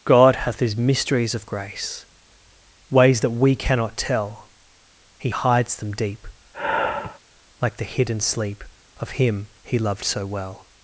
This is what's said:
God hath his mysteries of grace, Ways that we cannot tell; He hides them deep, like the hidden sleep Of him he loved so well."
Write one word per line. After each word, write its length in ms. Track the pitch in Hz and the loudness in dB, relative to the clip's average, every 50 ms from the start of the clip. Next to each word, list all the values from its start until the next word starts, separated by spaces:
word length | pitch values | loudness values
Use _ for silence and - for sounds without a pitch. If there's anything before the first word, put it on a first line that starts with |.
| _ | _
God 320 | - 131 123 127 131 127 | 6 8 8 8 8 6
hath 240 | - - 123 113 - | 2 -4 -6 -2 -2
his 160 | 127 113 107 | -2 -2 0
mysteries 600 | 110 120 131 139 - - - 143 123 117 110 - | 0 2 2 2 0 0 0 0 0 0 -2 -4
of 100 | 110 - | -6 -6
grace, 600 | - - 101 98 101 98 - - - - - - _ _ _ _ _ - - _ - - _ _ _ _ _ - _ | -8 -8 -8 -8 -10 -10 -10 -10 -10 -10 -12 -16 _ _ _ _ _ -20 -20 _ -20 -20 _ _ _ _ _ -10 _
Ways 320 | 135 131 127 135 131 113 | 6 6 6 6 6 4
that 80 | - 123 | 0 -2
we 260 | 117 117 131 135 131 | 0 2 4 2 2
cannot 400 | - - - 135 120 113 110 - | 2 0 0 0 0 0 -4 -4
tell; 540 | - - - 131 113 104 101 110 - - - _ _ _ _ _ _ _ _ _ _ _ _ _ | -6 -4 -2 -2 -2 -2 -4 -8 -14 -20 -20 _ _ _ _ _ _ _ _ _ _ _ _ _
He 120 | _ - | _ -6
hides 500 | 123 - - - 127 120 123 120 - - | -4 -4 0 0 2 2 2 0 -2 -6
them 160 | - 110 104 | -8 -6 -8
deep, 340 | 101 - 113 104 101 - - - - - _ - - - - - - - - - - - - - - - _ _ _ _ _ _ _ _ | -4 -4 -4 -4 -4 -8 -12 -16 -16 -16 _ -20 -14 -8 -4 -4 -2 -2 -2 -2 -4 -6 -10 -12 -16 -18 _ _ _ _ _ _ _ _
like 160 | 123 113 - | -4 -4 -4
the 80 | - 107 | -6 -10
hidden 340 | - - - 123 113 113 107 | -6 -2 -2 -2 0 -2 -4
sleep 460 | - - - 117 107 101 101 - - - - _ _ _ _ - | -4 -4 -2 -2 -4 -4 -6 -10 -14 -20 -20 _ _ _ _ -12
Of 120 | - - | -10 -8
him 380 | - - 131 120 107 101 101 - - - | 0 0 2 2 2 -2 -6 -10 -16 -20
he 160 | - - - 117 | -8 -4 -2 0
loved 260 | 110 104 101 - - | 0 0 -2 -4 -6
so 220 | - - 110 98 | -6 -4 -4 -6
well." 400 | 98 101 101 95 95 98 - - _ _ _ | -6 -6 -8 -8 -10 -12 -16 -20 _ _ _